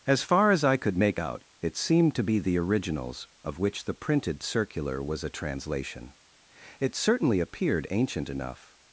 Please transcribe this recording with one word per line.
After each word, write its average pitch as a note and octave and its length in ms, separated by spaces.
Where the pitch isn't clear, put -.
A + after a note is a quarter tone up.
As C3+ 160
far G3+ 260
as E3+ 140
I C3+ 140
could G2 200
make G2+ 220
out C2+ 260
it E2+ 140
seemed E3 400
to A#2+ 80
be G#2+ 160
the F2+ 180
originals F2 720
of D2 160
which G2 260
the - 80
printed C3+ 500
circular C#2+ 600
was D2+ 220
a D2+ 40
translation. C#2 840
It C3 160
certainly E3 460
appeared E2+ 500
ancient F#2 380
enough. B1+ 480